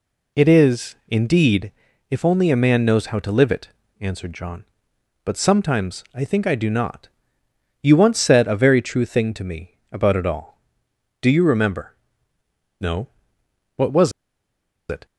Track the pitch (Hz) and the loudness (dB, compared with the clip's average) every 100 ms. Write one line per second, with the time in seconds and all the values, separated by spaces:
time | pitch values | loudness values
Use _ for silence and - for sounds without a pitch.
0 | _ _ _ - 147 165 143 123 - - | _ _ _ 0 4 6 4 2 -10 -20
1 | _ 110 113 175 147 101 101 _ _ _ | _ -2 0 2 2 0 -4 _ _ _
2 | _ 135 170 185 180 123 127 120 117 110 | _ -4 0 0 0 2 2 2 2 0
3 | - 107 98 107 135 85 - _ _ _ | -2 -8 -4 0 0 0 -8 _ _ _
4 | 98 92 90 85 87 87 - _ _ _ | -8 -8 -12 -12 -12 -12 -18 _ _ _
5 | _ _ - 101 - 208 170 123 92 - | _ _ -8 -2 0 0 0 -2 -4 -10
6 | _ 123 139 202 202 127 110 113 117 - | _ -12 -4 -4 -2 -2 -2 -2 -4 -10
7 | _ _ _ _ _ _ _ _ 143 151 | _ _ _ _ _ _ _ _ 4 6
8 | 220 226 - 123 117 104 131 131 - 127 | 6 2 2 2 2 2 2 2 0 -4
9 | 117 120 110 107 95 82 87 _ _ 107 | -2 -2 -4 -6 -10 -10 -14 _ _ -2
10 | 104 95 90 78 - _ _ _ _ _ | 0 0 -2 -6 -12 _ _ _ _ _
11 | _ _ 127 151 175 110 107 90 - _ | _ _ 0 2 2 2 -2 -4 -14 _
12 | _ _ _ _ _ _ _ _ 87 87 | _ _ _ _ _ _ _ _ -6 -6
13 | 127 _ _ _ _ _ _ - 131 143 | -8 _ _ _ _ _ _ -6 -2 2
14 | 160 - _ _ _ _ _ _ - 71 | 0 -2 _ _ _ _ _ _ -12 -12
15 | - | -12